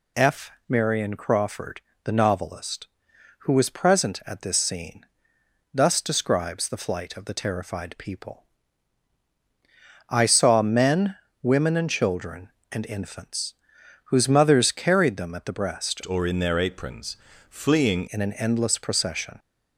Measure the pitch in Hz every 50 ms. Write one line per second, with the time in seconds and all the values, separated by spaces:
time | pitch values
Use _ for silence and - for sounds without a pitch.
0 | _ _ _ 123 131 139 - - - - - _ _ - 131 117 110 110 110 110
1 | 107 101 104 - - - 120 104 104 101 - - - - - - _ _ _ _
2 | _ - 107 113 110 107 101 90 85 - 90 - - - - - - _ _ _
3 | _ _ _ _ - - _ _ - - 139 135 123 - _ - - 180 196 190
4 | - 107 92 - - - 98 - - 98 90 - - - 98 87 85 - - -
5 | _ _ _ _ _ _ _ _ _ _ _ _ _ _ - 131 139 170 - -
6 | - - 151 - - - 117 90 85 85 82 - - - - - - - 95 87
7 | 90 - - 101 98 - 101 - - 107 92 90 87 - - 87 85 87 - -
8 | - 104 95 - - - - _ _ _ _ _ _ _ _ _ _ _ _ _
9 | _ _ _ _ _ _ _ _ _ _ _ _ _ _ _ _ _ - - -
10 | _ _ 123 120 117 110 - - - 127 113 110 107 107 110 120 127 135 151 180
11 | 202 196 196 _ _ _ _ _ - 123 131 139 156 160 165 165 165 151 - -
12 | 127 98 90 87 - 87 85 90 92 - _ _ _ _ - 113 110 - 107 98
13 | 92 - - - - _ - - - - _ _ _ _ _ _ - - - _
14 | _ - - 127 117 127 139 147 151 151 147 127 117 - - - - 175 180 196
15 | 180 135 101 98 90 85 85 90 _ - 92 - 101 92 85 - - - - -
16 | - - 92 90 90 87 90 90 90 87 85 85 92 92 90 - - 65 60 57
17 | 55 - - _ _ - - - _ _ - - - 139 151 160 143 110 92 90
18 | 90 - - 104 104 101 - - 117 110 117 117 117 110 - - - - 104 -
19 | - 92 80 - - - - - _ _ _ _ _ _ _